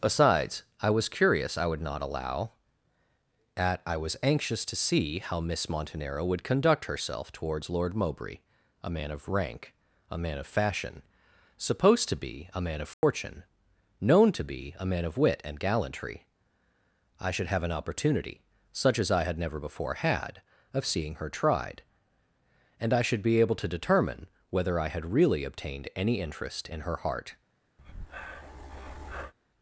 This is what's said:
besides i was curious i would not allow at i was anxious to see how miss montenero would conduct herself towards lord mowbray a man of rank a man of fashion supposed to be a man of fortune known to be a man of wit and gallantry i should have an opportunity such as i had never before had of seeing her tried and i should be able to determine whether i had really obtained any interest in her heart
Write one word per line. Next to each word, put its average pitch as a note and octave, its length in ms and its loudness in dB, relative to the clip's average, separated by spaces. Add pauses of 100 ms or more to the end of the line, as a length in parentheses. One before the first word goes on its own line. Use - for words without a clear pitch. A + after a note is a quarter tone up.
besides G#2+ 600 4 (160)
i G2+ 100 2
was G#2+ 200 2
curious G2+ 500 2
i E2+ 80 2
would D#2+ 140 0
not D2 200 -2
allow C#2 520 -4 (1000)
at F2+ 300 0
i E2 120 -2
was D#2+ 260 -4
anxious C3+ 420 0
to - 100 -6
see E2+ 440 0
how - 200 -4
miss E2 300 -2
montenero D2+ 560 -4
would F2+ 180 0
conduct C#3 420 2
herself C#2 460 -6
towards D#2 380 -4
lord F2 260 0
mowbray D2 440 -2 (440)
a G2 60 -6
man D2+ 220 -2
of D2 180 -8
rank F2 460 -2 (340)
a D#2+ 80 -4
man D#2+ 220 -2
of - 80 -8
fashion - 560 -2 (520)
supposed - 540 4
to - 60 2
be C#2 400 -10
a F#2 60 -2
man D#2+ 200 -2
of C#2+ 80 -6
fortune - 540 -2 (560)
known F#3 320 8
to - 120 -2
be C#2 360 -6
a F#2+ 80 -4
man F2 180 2
of E2 120 -4
wit C3 280 4
and D2 140 -6
gallantry F2 680 -2 (960)
i F#2 100 0
should F#2 160 -2
have F2+ 160 0
an E2+ 100 -2
opportunity E2 680 0 (300)
such - 260 2
as G2 140 2
i F2 140 4
had E2+ 120 -2
never D#2+ 220 -2
before C#2+ 340 -4
had - 480 -2 (320)
of C3+ 140 0
seeing D#2 280 0
her D#2 140 -6
tried D#2+ 540 0 (960)
and A#2 140 2
i A#2+ 100 4
should A2 180 0
be A2+ 180 4
able A2+ 180 4
to - 100 -4
determine E2+ 600 0 (220)
whether F2+ 300 2
i D#2 80 0
had E2 260 -4
really A#2 300 4
obtained C#2 520 -8
any G#2 240 2
interest - 500 -6
in F2+ 200 -6
her E2 160 0
heart - 320 -4 (2250)